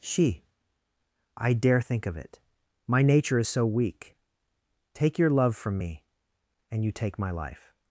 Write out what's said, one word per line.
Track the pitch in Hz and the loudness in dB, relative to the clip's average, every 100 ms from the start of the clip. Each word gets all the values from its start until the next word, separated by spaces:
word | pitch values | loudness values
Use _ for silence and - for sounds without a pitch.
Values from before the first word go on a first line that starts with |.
She | - - 151 90 _ _ _ _ _ _ _ _ _ - | -4 0 0 0 _ _ _ _ _ _ _ _ _ -4
I | 120 | 0
dare | 117 127 127 | 2 4 2
think | - 117 98 | 0 -4 -4
of | 82 | -8
it! | - - _ _ _ _ - | -12 -20 _ _ _ _ -2
My | 123 | 2
nature | 139 147 - 123 | 4 4 2 -2
is | 110 | 0
so | 127 113 | -2 0
weak. | 113 113 - - _ _ _ _ _ _ _ _ | 0 -2 -4 -20 _ _ _ _ _ _ _ _
Take | - 151 165 | -2 -2 2
your | 165 | 2
love | 139 127 110 | 4 2 0
from | 107 98 | -6 -4
me | 87 80 _ _ _ _ _ _ _ | -6 -10 _ _ _ _ _ _ _
and | 110 | -4
you | 110 | -4
take | - 107 - | -4 -6 -4
my | 98 | -6
life.' | 85 71 - _ _ _ | -6 -8 -12 _ _ _